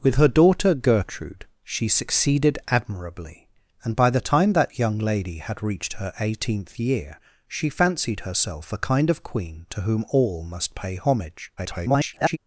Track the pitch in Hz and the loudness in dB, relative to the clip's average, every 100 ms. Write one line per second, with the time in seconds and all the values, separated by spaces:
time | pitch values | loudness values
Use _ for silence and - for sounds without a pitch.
0 | 135 131 151 151 175 180 196 143 123 110 | 4 6 6 8 6 6 2 2 4 2
1 | - - 78 - - _ - - 110 - | 2 -8 -12 -14 -20 _ -10 -4 -2 -2
2 | - - 139 143 147 147 - 120 - 95 | -2 -2 2 2 2 0 -2 -2 -2 -8
3 | 87 85 80 - _ _ _ _ 117 110 | -10 -10 -14 -16 _ _ _ _ -4 2
4 | 123 123 - 147 202 180 - - 117 107 | 4 4 2 4 4 4 0 0 -2 0
5 | 110 107 90 82 - 107 107 98 - - | 0 -2 -4 -8 -8 -4 -4 -4 -6 -6
6 | 98 - 110 107 - 104 92 - 120 127 | -8 -4 -4 -2 -2 -4 -4 -6 -2 -2
7 | 71 - _ _ _ - 151 - - 175 | -4 -16 _ _ _ -6 -4 2 0 2
8 | - 101 95 90 - 80 - 107 - 131 | -4 -4 -4 -4 -4 -6 -8 -6 0 2
9 | 156 165 - 113 85 80 85 - 95 110 | 2 0 -4 -6 -6 -12 -10 -4 0 0
10 | 110 139 120 85 85 85 - - 95 92 | 2 2 2 -2 -8 -8 -8 -8 -8 -2
11 | 143 123 80 - - - 92 - 87 139 | 0 0 -2 -12 -18 -10 -8 -4 0 0
12 | - - - - | 0 -2 -2 -2